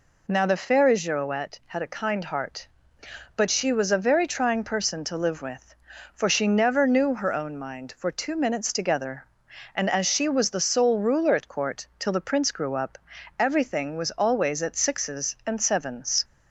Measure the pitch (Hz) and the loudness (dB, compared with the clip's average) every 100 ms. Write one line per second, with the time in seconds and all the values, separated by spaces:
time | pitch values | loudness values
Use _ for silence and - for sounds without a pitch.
0 | _ _ - 190 190 185 - 262 277 220 | _ _ -2 2 4 2 4 6 6 6
1 | 165 147 143 139 147 - _ 170 160 - | 2 -2 -2 -4 -6 -12 _ -6 -6 -4
2 | 220 208 165 143 127 - - _ _ _ | -2 -2 -2 -4 -4 -10 -18 _ _ _
3 | - - - - 208 - 262 233 196 196 | -20 -20 -10 -2 0 2 0 0 2 2
4 | 214 311 339 - 247 226 214 220 202 160 | 4 2 2 0 0 0 -2 -2 -2 -4
5 | 151 165 170 156 135 127 _ _ - - | -6 -2 -2 -2 -10 -10 _ _ -20 -20
6 | - - 202 - 208 208 233 262 269 254 | -20 -2 0 2 2 4 4 4 4 4
7 | 277 233 190 123 151 147 135 131 131 - | 4 0 -2 -2 -6 -8 -10 -10 -14 -6
8 | 180 - - 320 254 233 - - 185 147 | -6 -4 -6 0 0 0 -2 -2 0 0
9 | 131 131 - _ _ - - - 196 190 | -2 -10 -16 _ _ -20 -10 -2 0 2
10 | 185 - 302 262 220 190 - 247 240 226 | 0 0 2 2 0 -2 0 2 4 4
11 | 214 294 330 170 - - 139 - - _ | 2 2 2 2 0 -4 -4 -6 -16 _
12 | - 185 - 277 277 - 139 135 135 - | -2 -2 0 -2 -2 -2 -4 -2 -4 -8
13 | _ - - - 247 302 247 156 143 160 | _ -20 -18 -2 2 2 0 -2 -4 -4
14 | 165 - 208 240 147 147 165 - - 277 | -6 0 2 2 0 0 -4 -2 -2 -2
15 | - 139 - - - 220 - 208 139 120 | -8 -6 -8 -6 -6 -2 0 0 -2 -8
16 | 127 - - _ _ | -4 -4 -4 _ _